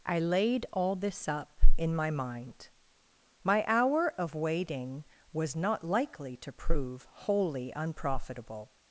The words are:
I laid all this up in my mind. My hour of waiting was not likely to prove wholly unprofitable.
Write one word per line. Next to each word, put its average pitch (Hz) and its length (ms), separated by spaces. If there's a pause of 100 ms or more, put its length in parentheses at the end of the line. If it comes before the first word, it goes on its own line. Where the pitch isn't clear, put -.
I 175 140
laid 196 540
all 185 220
this 196 320
up 147 340 (160)
in 165 180
my 156 140
mind. 127 600 (760)
My 202 240
hour 269 500
of 160 180
waiting 151 720 (280)
was 156 220
not 190 280
likely 165 540
to - 140
prove 127 600
wholly 160 640
unprofitable. 131 960 (180)